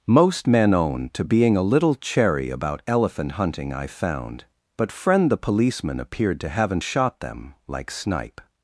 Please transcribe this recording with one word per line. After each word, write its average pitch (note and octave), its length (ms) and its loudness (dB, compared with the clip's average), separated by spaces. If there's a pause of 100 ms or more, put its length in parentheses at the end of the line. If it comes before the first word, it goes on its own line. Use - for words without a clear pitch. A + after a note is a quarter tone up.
Most E3+ 400 4
men A2 260 6
own C#2 400 0
to - 100 -4
being A2+ 360 4
a F2+ 60 2
little C#3+ 320 2
chary D2+ 560 0
about D2 360 -6
elephant G2 460 -2
hunting D2+ 400 -4
I C2+ 140 -8
found, B1+ 580 -6 (320)
but A2 140 -2
friend F#3 400 2
the G#2+ 60 2
Policeman G#2 640 0
appeared F#2 420 -2
to D#2+ 80 -6
haven't F#2+ 340 -2
shot - 420 -2
them A#1+ 340 -12 (140)
like C2+ 220 -8
snipe. C#2 500 -6 (240)